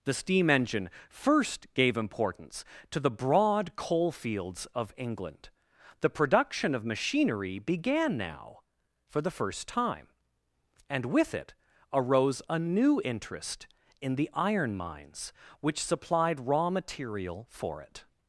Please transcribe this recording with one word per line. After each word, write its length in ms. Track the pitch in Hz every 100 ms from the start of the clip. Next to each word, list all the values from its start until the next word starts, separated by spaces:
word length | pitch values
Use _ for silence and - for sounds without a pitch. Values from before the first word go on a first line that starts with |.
The 100 | -
steam 360 | 131 - 190 170
engine 400 | 139 120 107 90 - -
first 580 | - 269 302 226 - -
gave 220 | - 127
importance 680 | 117 107 - 104 - 76 - - - -
to 100 | 160
the 120 | 135
broad 640 | 110 131 165 208 208 175
coal 360 | - - 165 170
fields 540 | - 117 104 90 90 -
of 200 | 123 107 -
England; 520 | 123 104 87 71 - _ _ _ - -
the 100 | 160
production 640 | - 143 202 285 - 185
of 100 | 131
machinery 760 | 113 107 - 285 262 107 95 95
began 580 | 110 175 202 302 302 139
now 440 | 90 69 - - _ _ _ _ _
for 140 | 151
the 100 | 165
first 360 | - 101 - -
time, 400 | 233 240 82 - _ _ _ _ _ _ _ _
and 160 | 139
with 280 | 120 247 320
it 200 | 87 - - _ _ _
arose 480 | 139 127 135 135 131 -
a 100 | 160
new 440 | 170 190 277 285
interest 640 | 127 113 - 87 - - - _ _ _
in 160 | 135 131
the 140 | 156
iron 420 | 151 185 214 131 98
mines 580 | 87 73 71 - - - - -
which 240 | 151 151
supplied 640 | - 170 - 170 165 151 123
raw 220 | 147 175
material 760 | 190 - - 123 104 90 87 113
for 320 | - 95 76
it. 240 | 71 - - _